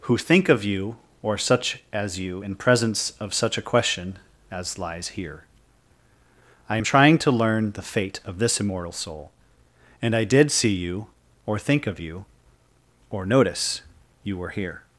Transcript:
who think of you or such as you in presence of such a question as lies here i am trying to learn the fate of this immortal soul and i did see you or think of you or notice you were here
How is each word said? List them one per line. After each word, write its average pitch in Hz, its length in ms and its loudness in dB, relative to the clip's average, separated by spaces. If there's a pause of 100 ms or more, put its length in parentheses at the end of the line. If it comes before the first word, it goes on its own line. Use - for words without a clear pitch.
who 117 160 2
think 180 320 4
of 113 140 4
you 101 320 -4 (260)
or 107 160 -2
such - 420 0 (140)
as 101 260 -4
you 92 240 -6
in 101 140 -6
presence 117 640 2
of 101 140 -8
such - 240 -2
a 113 40 -6
question 95 560 -2 (340)
as 90 280 -10
lies 85 300 -8
here 80 320 -10 (1300)
i 107 80 0
am 110 100 0
trying 147 360 6
to - 120 2
learn 110 440 2
the - 80 -12
fate - 420 -4
of 92 140 -10
this 117 200 0
immortal 92 340 -4
soul 76 380 -12 (720)
and 117 140 0
i 113 100 2
did 139 260 6
see - 180 2
you 90 380 -4 (400)
or 107 120 -2
think 143 280 0
of 90 120 -6
you 82 260 -12 (880)
or 95 140 -6
notice 107 560 2 (420)
you 98 140 -6
were 87 120 -8
here 90 360 -8 (140)